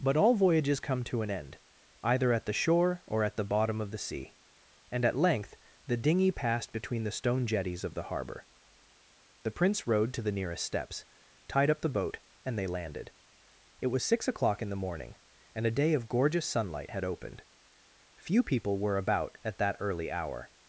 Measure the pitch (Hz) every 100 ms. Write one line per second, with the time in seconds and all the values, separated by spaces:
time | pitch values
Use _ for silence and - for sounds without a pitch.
0 | 135 139 208 226 190 160 139 139 - 131
1 | 120 120 107 95 69 - _ _ _ _
2 | 113 123 127 117 - - - 170 180 180
3 | - 110 104 - 101 107 110 110 107 104
4 | - 73 65 - _ _ _ _ - 123
5 | 120 127 175 123 104 - - - - 120
6 | 139 180 190 - 123 117 - 110 - 117
7 | 110 - 120 127 120 107 90 87 90 87
8 | - 82 64 - - _ _ _ _ _
9 | _ _ _ _ 110 - 185 208 - 107
10 | 113 127 107 98 92 85 - 87 71 -
11 | - - - - - 139 143 151 156 117
12 | 87 - _ _ 127 113 95 90 82 76
13 | - - _ _ _ _ _ - 127 123
14 | - 233 - - 117 101 101 98 95 82
15 | 60 - _ _ - 113 113 117 156 147
16 | 117 123 143 165 - 117 101 73 73 98
17 | 92 87 55 - - _ _ _ _ _
18 | _ - - 208 233 123 101 98 104 98
19 | 98 98 78 - 113 - 101 - 101 87
20 | 80 87 78 60 58 _